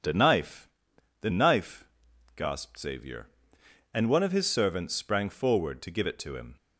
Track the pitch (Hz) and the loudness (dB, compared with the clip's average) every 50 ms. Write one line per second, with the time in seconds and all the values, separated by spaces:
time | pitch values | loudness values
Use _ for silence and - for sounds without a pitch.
0 | - 90 80 92 131 151 139 87 71 - - - - _ _ _ _ _ _ _ | -2 0 2 4 6 6 6 4 2 -4 -14 -20 -20 _ _ _ _ _ _ _
1 | _ _ _ _ - 110 87 92 135 170 151 107 - - - - - _ _ _ | _ _ _ _ -4 -2 2 4 4 4 4 2 0 -6 -18 -20 -20 _ _ _
2 | _ _ _ _ _ _ _ - 82 73 71 71 - _ - - - 73 67 62 | _ _ _ _ _ _ _ -6 -4 -4 -4 -6 -10 _ -16 -10 -8 -8 -8 -8
3 | 58 65 60 58 53 _ _ _ _ _ _ _ _ - - _ _ _ - 113 | -10 -12 -12 -12 -14 _ _ _ _ _ _ _ _ -20 -20 _ _ _ 0 0
4 | 113 113 131 165 196 190 185 196 185 - - 123 107 95 82 92 87 - - - | 2 4 4 2 2 2 0 0 0 0 0 2 2 2 0 -2 -6 -6 -8 -8
5 | - - 104 101 101 98 - - - 131 120 98 82 73 67 64 - - 85 110 | -2 0 0 0 0 -2 -4 -2 2 2 4 2 2 -2 -6 -8 -12 -8 -4 -2
6 | 95 87 - - - 76 67 62 60 60 65 _ _ _ _ | -2 -2 -4 -6 -10 -10 -10 -10 -10 -14 -18 _ _ _ _